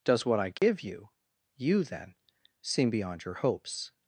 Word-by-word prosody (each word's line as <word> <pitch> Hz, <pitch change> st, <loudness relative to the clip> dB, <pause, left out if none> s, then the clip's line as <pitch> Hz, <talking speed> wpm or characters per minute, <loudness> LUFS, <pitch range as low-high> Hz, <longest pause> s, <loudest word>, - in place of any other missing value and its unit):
"Does 120 Hz, -1 st, +4 dB
what 115 Hz, -3 st, +3 dB
I 95 Hz, -2 st, -1 dB
give 195 Hz, -, +2 dB
you 105 Hz, -7 st, -11 dB, 0.5 s
you, 175 Hz, +9 st, +3 dB
then, 90 Hz, -, -11 dB, 0.5 s
seem 130 Hz, -4 st, +2 dB
beyond 90 Hz, -7 st, -4 dB
your 90 Hz, 0 st, -9 dB
hopes?" -, -, -1 dB
115 Hz, 160 wpm, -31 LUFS, 95-140 Hz, 0.5 s, Does